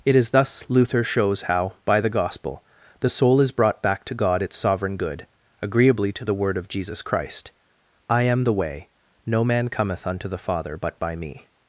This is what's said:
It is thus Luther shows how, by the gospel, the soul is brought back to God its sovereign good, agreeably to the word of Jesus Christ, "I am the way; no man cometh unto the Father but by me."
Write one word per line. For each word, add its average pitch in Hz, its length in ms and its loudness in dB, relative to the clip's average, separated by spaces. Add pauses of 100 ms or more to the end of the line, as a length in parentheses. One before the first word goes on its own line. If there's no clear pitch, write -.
It 135 120 4
is 123 160 4
thus - 360 0
Luther 123 360 2
shows 101 400 0
how, 90 300 -2 (120)
by 104 160 4
the 110 80 -2
gospel, 87 540 -4 (380)
the 127 80 2
soul 127 300 4
is 135 120 2
brought 110 320 2
back 98 220 0
to - 100 -8
God 95 260 0
its - 160 -6
sovereign 98 400 0
good, 82 300 -6 (340)
agreeably 107 520 2
to - 120 -12
the 104 80 -2
word 98 240 -2
of 87 100 -6
Jesus 85 360 -8
Christ, - 480 -6 (580)
"I 120 140 2
am 123 200 2
the 120 100 2
way; 80 360 -4 (380)
no 113 160 2
man 120 260 0
cometh 98 380 -4
unto 92 200 -4
the 92 120 -6
Father 78 360 -4
but - 240 -6
by 82 180 -4
me." 78 340 -12 (180)